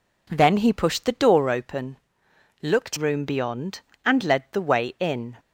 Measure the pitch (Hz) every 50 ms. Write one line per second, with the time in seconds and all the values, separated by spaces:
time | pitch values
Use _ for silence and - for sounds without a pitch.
0 | _ _ _ _ _ _ 170 151 151 147 196 208 208 233 208 - - 165 - -
1 | _ - 240 _ 277 247 185 151 139 131 120 123 127 - - 139 127 131 135 _
2 | _ _ _ _ _ _ _ _ _ _ _ _ - 151 185 247 _ - - 151
3 | 156 151 147 143 143 139 143 135 123 120 117 120 147 190 - - _ _ _ _
4 | _ 247 262 262 202 160 135 135 _ _ - 202 185 147 131 117 117 123 - _
5 | 185 170 139 120 117 120 120 - _ _